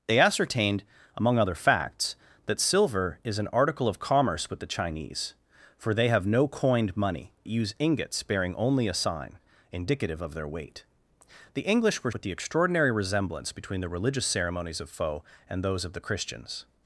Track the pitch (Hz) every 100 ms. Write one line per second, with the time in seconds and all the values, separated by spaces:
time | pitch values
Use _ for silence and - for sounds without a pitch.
0 | - 113 190 - 180 120 104 101 - -
1 | - - 113 120 95 85 - 104 67 -
2 | - - - _ - 107 - 190 202 98
3 | 92 - 117 101 104 117 147 143 120 92
4 | - 139 123 82 - - 87 - 87 78
5 | 69 - - - _ _ - _ 113 107
6 | 117 113 95 113 143 - 135 123 107 98
7 | 98 78 - _ - 113 104 - 151 139
8 | - - - 98 90 87 117 139 110 87
9 | 104 80 64 - _ _ _ 92 90 139
10 | 87 78 85 78 76 78 73 - _ _
11 | _ _ - - - 139 180 233 220 -
12 | 127 - 101 85 - 160 180 175 139 110
13 | 92 101 95 78 - - - 95 90 87
14 | 117 135 - 98 87 87 85 78 78 -
15 | 82 76 - - _ 92 95 92 87 -
16 | - 101 - 57 62 - - _